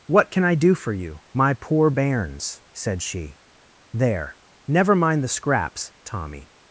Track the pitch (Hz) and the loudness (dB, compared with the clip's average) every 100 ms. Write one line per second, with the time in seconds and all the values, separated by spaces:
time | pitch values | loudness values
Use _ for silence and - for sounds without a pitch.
0 | - 190 - 185 180 165 175 185 - 101 | 4 2 4 0 2 4 4 4 0 -6
1 | 85 76 _ 127 135 139 - 156 156 135 | -6 -12 _ 0 2 0 -2 2 2 2
2 | 139 127 82 69 - - _ - 113 92 | 0 0 -2 -6 -12 -12 _ -8 -6 -6
3 | - 92 76 - _ _ _ _ _ 113 | -6 -8 -10 -16 _ _ _ _ _ -2
4 | 123 92 71 - _ _ - 160 190 190 | 0 0 -6 -14 _ _ -2 0 4 2
5 | 165 156 127 - 143 127 80 - - _ | 2 0 -2 -4 0 0 -2 -8 -14 _
6 | - 101 78 71 71 _ _ | -10 -10 -8 -12 -18 _ _